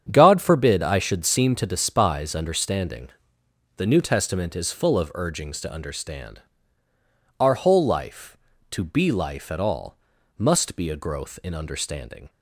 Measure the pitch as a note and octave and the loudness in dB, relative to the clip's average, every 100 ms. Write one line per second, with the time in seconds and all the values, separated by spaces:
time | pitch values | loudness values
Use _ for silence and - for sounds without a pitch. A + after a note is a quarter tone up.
0 | - C#3 E3+ G3 - D#3 A#2+ F#2+ D#2 F#2+ | 4 8 8 8 4 4 4 4 2 0
1 | - F#2 - - B2+ B2 G2+ F2+ - - | 0 -2 0 2 2 0 -2 -4 -2 2
2 | G2 D2 D2+ E2+ D#2+ D#2+ - G2 F2+ A#1 | 2 0 -6 -6 -4 -4 -4 -4 -4 -8
3 | C2 _ _ _ _ _ _ - F#2+ D#3 | -16 _ _ _ _ _ _ -4 2 2
4 | - A2 - F#2+ E2+ F2 E2+ - F3 A2 | 4 0 0 -4 -4 -4 -8 -2 0 2
5 | D#2 - F2 D#2+ D2 C#2+ - E2 D#2 - | -2 -4 -6 -6 -10 -10 -10 -10 -10 -10
6 | - C#2 A1+ G#1 _ _ _ _ _ _ | -10 -12 -14 -18 _ _ _ _ _ _
7 | _ _ _ _ C3+ C3 F#3 F#3+ C#3 D2+ | _ _ _ _ 2 4 4 4 4 0
8 | C2 - - _ _ _ _ - E2 - | -4 -16 -20 _ _ _ _ -8 -2 0
9 | F3+ G2+ D2+ C#2 - D#2+ G2+ C#2 G1+ _ | 0 0 -4 -8 -8 -4 -4 -4 -10 _
10 | _ _ _ - A#2 E3+ - - E2 D2+ | _ _ _ -2 0 2 0 -6 -6 -4
11 | E2+ D2 C#2 - F2+ D#2+ D#2 C#2+ - D2 | -6 -8 -10 -10 -10 -8 -8 -8 -8 -8
12 | A#1+ - - _ | -10 -16 -20 _